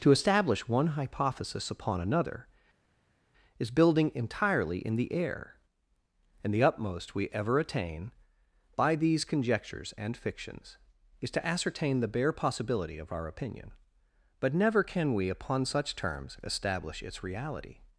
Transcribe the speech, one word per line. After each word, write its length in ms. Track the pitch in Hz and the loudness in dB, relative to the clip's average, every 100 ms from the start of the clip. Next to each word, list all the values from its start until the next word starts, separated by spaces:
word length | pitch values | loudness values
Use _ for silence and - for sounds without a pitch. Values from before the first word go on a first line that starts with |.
To 80 | 147 | 8
establish 580 | 139 - 202 180 107 - | 8 8 4 4 2 2
one 200 | 120 165 | 2 2
hypothesis 800 | 147 135 - 135 - 104 - - | 0 -4 0 0 0 -6 -6 -6
upon 320 | 110 - 92 | -4 -2 0
another, 460 | 90 160 - - - _ _ _ _ _ _ _ _ _ _ _ | 2 2 0 -6 -14 _ _ _ _ _ _ _ _ _ _ _
is 100 | 117 | -2
building 420 | 127 170 160 156 | 6 6 6 2
entirely 680 | - 117 - 202 165 80 90 | 0 -6 0 2 2 0 -2
in 160 | - 113 | 0 0
the 160 | - | 0
air; 460 | 170 160 - - - _ _ _ _ _ _ _ _ | -2 -4 -6 -12 -20 _ _ _ _ _ _ _ _
and 120 | 104 | -2
the 100 | 104 | 4
utmost 500 | 143 - 107 87 - | 4 2 -6 -6 -6
we 140 | 98 101 | -4 -2
ever 280 | 107 104 135 | -2 0 0
attain, 540 | 165 135 85 80 104 - - _ _ _ _ - | 0 -4 -4 -6 -10 -14 -20 _ _ _ _ 0
by 180 | 139 | 2
these 300 | 160 160 160 | 2 2 2
conjectures 720 | - 151 120 110 - - - - | 0 0 2 0 -2 -10 -10 -8
and 180 | 104 | -6
fictions, 640 | 117 107 - - - - - - _ _ - | -4 -6 -6 -12 -12 -16 -20 -20 _ _ -10
is 120 | 123 | -4
to 160 | 151 165 | -2 -2
ascertain 540 | 170 180 - 147 131 | -2 -2 0 0 2
the 140 | 113 | 0
bare 160 | 120 139 | 0 0
possibility 680 | 160 143 - 117 117 80 78 | 0 -2 -2 -2 -2 -2 -8
of 120 | 80 | -6
our 160 | 85 80 | -6 -6
opinion; 460 | - 127 - - - _ _ _ _ _ _ | -6 -8 -8 -14 -18 _ _ _ _ _ _
but 140 | 131 | 0
never 300 | 160 220 220 | 2 4 4
can 320 | 180 180 156 | 2 0 2
we, 160 | 107 92 | 2 0
upon 340 | 92 - 135 | -2 -2 0
such 320 | 131 143 143 - | 0 0 -2 -4
terms, 420 | 87 71 67 - | -4 -4 -10 -10
establish 580 | - - 101 92 78 - | -8 -4 -2 -2 -6 -10
its 220 | - - | -10 -8
reality. 560 | 95 98 147 101 - - - | -6 -6 -6 -8 -10 -18 -20